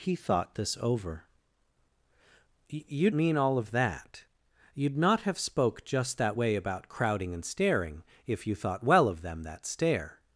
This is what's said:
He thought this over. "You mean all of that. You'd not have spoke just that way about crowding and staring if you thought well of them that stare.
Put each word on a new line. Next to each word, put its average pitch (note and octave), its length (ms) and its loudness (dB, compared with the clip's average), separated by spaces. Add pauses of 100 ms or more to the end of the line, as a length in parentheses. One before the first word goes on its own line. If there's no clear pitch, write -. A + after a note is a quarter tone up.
He F3+ 140 -2
thought F#2 400 0
this - 260 -4
over. G2 440 -2 (1400)
"You D3+ 460 0
mean D#3 240 2
all C3+ 200 2
of G#2+ 140 -2
that. A2 540 -2 (500)
You'd C#3+ 220 -2
not F#3+ 240 4
have F#3+ 180 -2
spoke - 460 0
just B2+ 320 -2
that G#2+ 200 0
way A#2 200 2
about F#2+ 340 -4
crowding G2 460 0
and E2+ 100 -8
staring F#2 580 0 (220)
if - 220 -4
you G#2+ 80 0
thought G2 280 -4
well D#3 240 6
of E2 140 -4
them E2 220 -8
that D#2+ 240 -12
stare. C3 520 -2 (160)